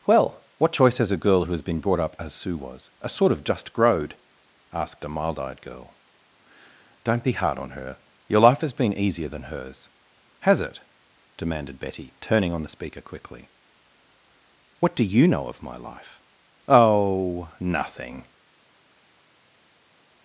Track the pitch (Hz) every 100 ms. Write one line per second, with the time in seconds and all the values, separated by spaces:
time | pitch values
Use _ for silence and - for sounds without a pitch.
0 | - 220 135 - _ _ 160 - 127 -
1 | 101 92 104 92 85 85 73 82 98 87
2 | 80 - 80 - 95 82 67 65 - _
3 | 123 - 190 87 73 92 - - 117 90
4 | 73 - _ _ _ _ _ 85 78 -
5 | 76 78 80 73 67 64 67 64 62 _
6 | _ _ _ _ _ - - _ _ _
7 | 113 120 131 104 87 65 67 65 65 65
8 | _ _ _ 104 113 135 147 - 117 98
9 | 101 85 76 73 64 76 65 - - _
10 | _ _ _ _ 190 156 76 - _ _
11 | _ _ _ - 85 78 69 67 67 -
12 | 67 _ - 110 90 85 78 - 80 -
13 | - - - - - _ _ _ _ _
14 | _ _ _ _ _ _ _ _ 175 -
15 | 104 107 170 87 62 - 67 60 58 -
16 | - - _ _ _ _ - 131 113 107
17 | 101 95 92 87 85 - 92 80 - -
18 | 64 65 - _ _ _ _ _ _ _
19 | _ _ _ _ _ _ _ _ _ _
20 | _ _